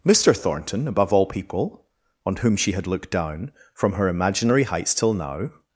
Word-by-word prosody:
Mister 205 +5 +7
Thornton, 115 +10 -3
above 100 -6 +1
all 95 -1 +5
people, 95 -1 -6 0.4
on 95 +1 -2
whom 115 -3 +2
she 100 +1 +2
had 95 0 -5
looked 95 0 -5
down 80 -4 -4 0.2
from 100 - 0
her 95 0 0
imaginary 100 +9 +2
heights 85 -9 0
till 110 -1 +2
now! 80 -9 -6
95 Hz, 175 wpm, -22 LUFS, 90-110 Hz, 0.4 s, Mister